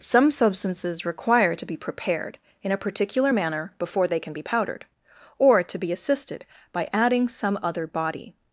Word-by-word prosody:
Some 255 +5 +5
substances 185 - +2
require 190 +2 +3
to - - -7
be 165 - -8
prepared 170 0 -5 0.2
in 195 - -3
a 195 - +1
particular 205 +7 0
manner 165 - -1
before 180 +1 0
they 170 -2 -1
can 155 - -10
be 150 0 -9
powdered, 230 +8 -3 0.5
or 260 -8 +7
to 175 - -4
be 180 -2 -5
assisted 280 +10 0 0.3
by - - -4
adding 245 +3 +3
some 200 -4 0
other 170 -1 -3
body. 160 -2 -6
195 Hz, 170 wpm, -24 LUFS, 170-235 Hz, 0.5 s, or